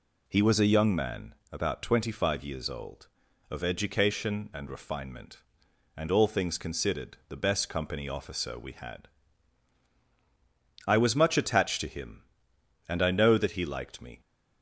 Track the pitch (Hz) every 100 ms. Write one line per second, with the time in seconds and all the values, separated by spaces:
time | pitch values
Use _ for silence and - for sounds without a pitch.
0 | _ _ _ 98 107 104 104 104 107 87
1 | 64 53 53 - _ - 80 - - 117
2 | 113 - 85 73 69 65 62 60 52 -
3 | - _ _ _ _ 73 87 90 101 -
4 | 101 - 110 104 107 71 69 65 - 73
5 | 67 60 50 - _ _ _ _ _ -
6 | 80 98 107 - 90 - 82 82 101 73
7 | 62 - _ 76 95 98 - 82 76 73
8 | 69 69 - 69 - 60 65 - 60 52
9 | - _ _ _ _ _ _ _ _ _
10 | _ _ _ _ _ _ _ - - 107
11 | 120 117 160 - - 104 90 - 78 71
12 | 60 53 _ _ _ _ _ _ - 87
13 | 90 92 110 110 101 92 82 67 64 -
14 | 60 - _ _ _ _